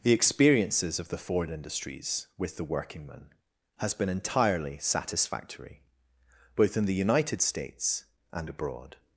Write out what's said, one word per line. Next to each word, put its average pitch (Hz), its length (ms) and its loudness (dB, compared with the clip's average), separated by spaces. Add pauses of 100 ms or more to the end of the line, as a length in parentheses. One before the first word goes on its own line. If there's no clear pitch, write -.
The 120 100 6
experiences 110 840 4
of 85 100 -8
the - 100 -4
Ford 87 320 -2
industries - 720 -6 (100)
with 90 220 -4
the 85 80 -4
workingman 71 600 -6 (540)
has 104 140 0
been 98 160 0
entirely 92 720 0
satisfactory, - 1040 -4 (720)
both 104 220 4
in 107 80 2
the 95 100 2
United 113 460 2
States - 640 -4 (260)
and 82 180 -6
abroad. 69 500 -8 (180)